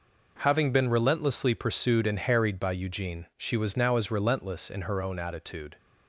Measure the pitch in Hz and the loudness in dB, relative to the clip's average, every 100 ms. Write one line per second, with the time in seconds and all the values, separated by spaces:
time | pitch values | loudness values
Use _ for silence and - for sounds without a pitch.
0 | _ _ _ - 143 147 147 131 127 117 | _ _ _ -2 2 2 4 2 4 4
1 | 117 160 147 - 131 113 120 - 123 117 | 4 2 0 2 0 0 -2 0 2 2
2 | 107 104 - 120 110 92 95 92 95 92 | 2 -2 2 2 2 0 -4 -2 -4 -4
3 | 92 85 85 _ - 117 107 127 123 120 | -6 -6 -12 _ -2 0 0 0 2 2
4 | 107 107 104 127 95 90 - 101 87 98 | 0 0 0 0 -4 -4 -4 -4 -4 -4
5 | 95 90 87 82 - 82 76 - _ _ | -4 -4 -6 -6 -8 -8 -12 -16 _ _